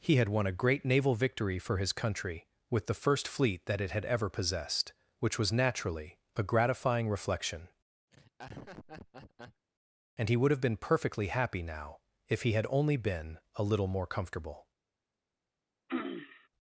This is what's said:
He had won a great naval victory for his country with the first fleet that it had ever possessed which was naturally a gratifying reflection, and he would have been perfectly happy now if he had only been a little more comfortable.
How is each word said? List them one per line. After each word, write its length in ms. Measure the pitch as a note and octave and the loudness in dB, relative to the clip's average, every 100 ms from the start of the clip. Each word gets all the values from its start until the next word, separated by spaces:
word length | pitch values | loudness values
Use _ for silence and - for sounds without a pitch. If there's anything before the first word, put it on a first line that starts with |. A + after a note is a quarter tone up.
He 120 | - | 6
had 140 | C3+ G#2 | 4 6
won 180 | G#2+ G2 | 2 0
a 120 | F2+ | 2
great 240 | B2 C#3+ | 2 2
naval 300 | C3 C3+ C3+ | 4 4 4
victory 460 | A2+ B2+ - G2+ F#2 | 2 0 0 -2 -2
for 180 | - F#2+ | 0 0
his 160 | G2 | 0
country 540 | - A2+ G2 F#2+ E2 - _ _ | 0 -2 -2 -6 -8 -14 _ _
with 160 | A2+ - | -2 0
the 140 | G#2+ | 0
first 260 | - C#3 - | 2 2 0
fleet 400 | - C3 F2+ - | 0 0 0 -4
that 120 | G2+ | -2
it 120 | G2 | -2
had 120 | G#2 | -2
ever 260 | F#2+ A#2+ G2+ | 0 0 0
possessed 640 | - F2+ F2 D2 - - - _ _ | -2 -2 -2 -4 -4 -4 -8 _ _
which 180 | A2+ - | -2 0
was 140 | G2+ | 0
naturally 680 | A#2 C3 - F#2 D#2+ D#2 - _ | 2 0 0 -4 -6 -10 -18 _
a 60 | - | -4
gratifying 680 | G2 A2+ A#2+ B2+ C3 A#2+ A2+ | 2 4 4 2 0 0 0
reflection, 600 | G2+ - F2+ - E2 F2 _ _ _ _ - - _ C3 - A#2+ B2+ - D#3 - B2+ - _ A#2+ _ _ _ _ _ _ - | 0 0 -2 -2 -8 -12 _ _ _ _ -20 -20 _ -14 -12 -12 -16 -16 -16 -16 -20 -20 _ -20 _ _ _ _ _ _ -4
and 100 | G#2+ | 2
he 80 | A#2+ | 4
would 140 | C#3 | 4
have 160 | C#3+ B2+ | 2 0
been 220 | G#2+ - | -2 0
perfectly 400 | D#3+ - - G2+ | 0 0 -2 -2
happy 340 | B2+ B2 F#2 | 0 -2 -2
now 380 | E2 D#2 D2 - _ _ _ | -6 -8 -10 -14 _ _ _
if 140 | A#2+ | 0
he 120 | B2+ | 2
had 120 | G#2+ G#2+ | 2 2
only 260 | C#3 D3+ C#3+ | 0 2 2
been 420 | G#2 F2 D#2 E2 _ | 0 -2 -6 -12 _
a 80 | - | -4
little 240 | G#2 G#2 F#2+ | 0 2 2
more 220 | F#2+ F2+ | -2 -2
comfortable. 580 | - F#2 F2+ D#2+ E2+ _ _ _ _ _ _ _ _ _ _ _ _ _ E2 C#2 A#1 - - _ _ | -4 -4 -8 -10 -12 _ _ _ _ _ _ _ _ _ _ _ _ _ -4 -4 -8 -12 -20 _ _